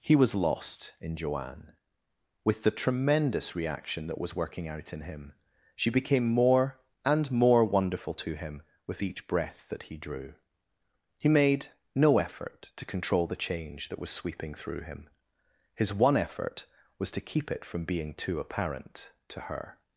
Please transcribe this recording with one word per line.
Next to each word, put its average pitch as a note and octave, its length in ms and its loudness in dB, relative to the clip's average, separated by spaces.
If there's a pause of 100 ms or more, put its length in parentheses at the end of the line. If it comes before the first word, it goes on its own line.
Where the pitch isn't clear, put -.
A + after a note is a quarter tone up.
He D#3 120 6
was C3+ 180 6
lost - 640 0
in E2 160 -4
Joanne. C#2+ 580 -6 (720)
With G#2+ 200 2
the G#2+ 80 4
tremendous C3 840 0
reaction D#2+ 520 -4
that E2 100 -4
was E2+ 180 -4
working E2+ 320 -4
out D#2 260 -8
in D#2 80 -8
him D2+ 320 -10 (420)
she - 160 0
became C3 360 2
more B2+ 520 4 (260)
and D3 260 2
more A#2+ 320 6
wonderful F#2+ 520 2
to - 200 -4
him D2+ 280 -8 (260)
with - 140 -6
each - 260 -6
breath - 420 -2
that - 140 -8
he E2 140 -12
drew. C#2 360 -8 (840)
He D3+ 120 2
made C#3+ 380 4 (260)
no C#3 240 6
effort - 600 -4
to - 100 -8
control F2 420 0
the F2+ 80 -4
change D#2 540 -6
that - 100 -8
was F2 100 -2
sweeping D#2 440 -2
through D#2 280 -8
him. - 280 -12 (680)
His G#2 180 2
one B2 240 4
effort - 480 -4 (320)
was - 140 0
to B2+ 100 -4
keep - 300 -4
it - 140 -6
from E2+ 180 -6
being D#2 300 -4
too E2 260 -2
apparent - 720 -6 (180)
to - 120 -10
her. - 360 -10 (200)